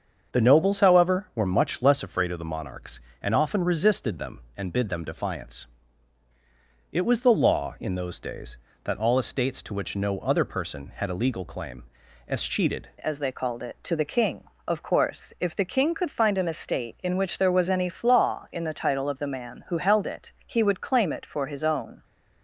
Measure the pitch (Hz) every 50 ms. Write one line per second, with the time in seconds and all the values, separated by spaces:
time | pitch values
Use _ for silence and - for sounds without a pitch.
0 | _ _ _ _ _ _ - 127 110 120 139 160 165 196 202 - 208 190 180 175
1 | 175 170 185 190 202 - _ 117 101 92 92 110 151 - - - 120 135 143 -
2 | - 92 - - 90 87 90 82 82 80 80 78 76 67 58 - - - - -
3 | - - - _ - - 113 123 151 143 - 196 175 175 175 156 170 214 202 -
4 | - 120 87 71 69 64 53 - - - _ - 98 92 82 123 123 98 90 85
5 | 82 76 85 - 104 98 87 73 57 - - - - _ - _ _ _ _ _
6 | _ _ _ _ _ _ _ _ _ _ _ _ _ _ _ _ _ _ - 170
7 | 180 226 247 - - 254 220 165 131 104 87 76 71 67 - - - 107 92 92
8 | 90 87 85 - - 67 57 53 55 - - - _ _ _ _ _ - 98 -
9 | 107 117 123 131 123 - - - 123 131 110 - - - 104 101 92 - - 101
10 | 98 101 98 95 - 123 147 170 139 - - 95 85 - - 71 71 - - -
11 | 104 90 90 92 117 131 113 95 90 - - 95 82 69 62 64 62 - _ _
12 | _ - - - - - 135 - - - - - 190 135 82 65 - - _ -
13 | - 156 151 139 143 131 - - 131 123 117 120 127 120 - _ - - 170 147
14 | 151 - - 240 226 175 113 - - - _ _ _ - 170 147 - - 180 151
15 | 131 - - - - - - _ 175 170 - - 185 - - 262 269 320 330 -
16 | 370 285 - - 220 214 202 190 180 170 165 - - - 165 139 120 117 - _
17 | - 180 180 185 196 185 - - 196 185 180 185 175 175 185 185 180 180 - -
18 | - 240 247 226 151 120 110 - - - - 170 170 160 156 - - 151 139 139
19 | 135 143 139 - 147 143 139 131 123 120 123 131 - - 175 160 - 190 214 214
20 | 175 113 85 - - - _ _ - - - 233 220 202 190 - - - 262 247
21 | 202 165 135 131 - - - 147 139 131 143 139 151 156 156 135 113 113 - -
22 | _ _ _ _ _ _ _ _